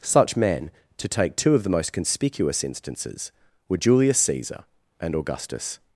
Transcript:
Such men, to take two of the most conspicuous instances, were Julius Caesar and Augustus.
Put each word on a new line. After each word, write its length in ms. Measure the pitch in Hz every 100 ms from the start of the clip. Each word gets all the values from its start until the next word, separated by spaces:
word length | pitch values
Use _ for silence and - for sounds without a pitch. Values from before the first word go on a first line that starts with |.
Such 340 | - 147 -
men, 360 | 117 107 71 76 _ _ -
to 100 | -
take 280 | - 87
two 180 | - 156
of 100 | 143
the 60 | 98
most 240 | 87 78
conspicuous 680 | - 85 - 139 - 78 -
instances, 680 | 69 62 - 60 - - - _ _ _ _
were 80 | 90
Julius 400 | 113 127 135 131
Caesar 440 | - 67 60 - - _ _ _
and 160 | 82
Augustus. 640 | 78 73 67 - 62 - - _